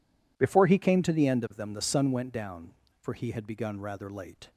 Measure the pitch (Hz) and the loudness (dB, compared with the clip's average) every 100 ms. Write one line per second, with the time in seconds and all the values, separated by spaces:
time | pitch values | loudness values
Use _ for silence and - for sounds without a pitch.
0 | _ _ _ _ 131 190 185 190 - 185 | _ _ _ _ 4 6 6 6 4 2
1 | 170 160 139 127 113 - 104 104 - 147 | 2 2 2 2 -2 -8 -10 -6 -2 0
2 | 139 127 127 120 101 87 87 _ _ _ | 2 0 -4 -8 -8 -12 -16 _ _ _
3 | - 113 120 113 107 107 110 101 101 98 | -12 -8 -6 -8 -10 -8 -6 -6 -8 -10
4 | 101 101 90 - - | -10 -12 -14 -18 -20